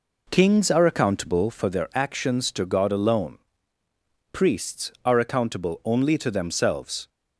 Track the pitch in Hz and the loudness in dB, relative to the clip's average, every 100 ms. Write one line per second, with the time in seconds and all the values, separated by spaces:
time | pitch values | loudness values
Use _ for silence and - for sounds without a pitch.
0 | _ _ _ - 190 214 190 160 170 - | _ _ _ 2 4 4 4 4 4 4
1 | 101 98 78 87 107 - 104 90 80 131 | 0 0 -2 0 0 -2 -4 -2 -4 -4
2 | 139 - 135 123 127 - 92 95 98 101 | -4 -4 -4 -4 -4 -6 -2 0 0 0
3 | 104 113 78 55 _ _ _ _ _ _ | 0 0 -2 -12 _ _ _ _ _ _
4 | _ _ _ - 185 101 - - - _ | _ _ _ 0 0 0 -6 -10 -12 _
5 | 123 120 117 135 117 98 87 82 113 120 | 2 2 2 -2 -2 -4 -6 -6 -2 0
6 | 139 156 123 98 85 - 113 73 64 - | 0 0 -2 -4 -4 -2 -2 -2 -8 -12
7 | - _ _ | -12 _ _